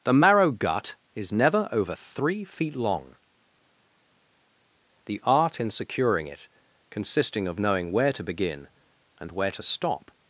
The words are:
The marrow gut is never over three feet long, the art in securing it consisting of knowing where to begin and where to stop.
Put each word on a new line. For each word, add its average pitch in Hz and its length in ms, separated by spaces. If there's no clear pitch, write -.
The 127 100
marrow 185 360
gut 95 460
is 101 180
never 156 400
over 92 220
three 170 540
feet 156 300
long, 92 420
the 104 200
art 147 360
in 113 100
securing 101 560
it 71 220
consisting 107 580
of 87 120
knowing 95 340
where 131 220
to 98 100
begin 82 440
and 85 100
where 95 200
to - 120
stop. - 480